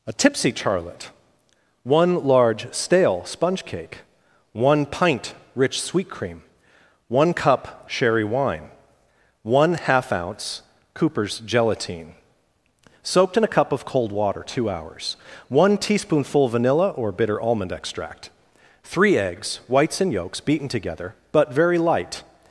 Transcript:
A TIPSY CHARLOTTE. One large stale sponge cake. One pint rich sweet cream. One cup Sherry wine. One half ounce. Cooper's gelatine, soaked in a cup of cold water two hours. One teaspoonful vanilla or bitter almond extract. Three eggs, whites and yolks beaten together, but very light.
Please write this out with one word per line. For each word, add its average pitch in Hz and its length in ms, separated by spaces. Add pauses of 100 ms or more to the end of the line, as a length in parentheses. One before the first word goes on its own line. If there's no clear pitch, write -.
A 110 60
TIPSY 208 400
CHARLOTTE. 87 580 (720)
One 165 420
large 123 480
stale 135 500
sponge - 420
cake. - 340 (520)
One 143 360
pint 151 480 (200)
rich 127 240
sweet - 300
cream. 85 320 (680)
One 151 280
cup - 520
Sherry 113 360
wine. 104 480 (720)
One 147 320
half 131 360
ounce. 95 520 (320)
Cooper's 113 500
gelatine, 95 720 (840)
soaked 185 360
in 226 80
a - 80
cup 147 180
of 139 140
cold 120 260
water 101 340
two 113 240
hours. 80 460 (320)
One 190 300
teaspoonful 151 720
vanilla 127 400
or 110 240
bitter 104 260
almond 110 320
extract. - 580 (540)
Three 180 340
eggs, 98 500
whites 139 340
and 190 100
yolks 92 300
beaten 147 260
together, 92 460 (180)
but 143 220
very 175 240
light. 156 460 (260)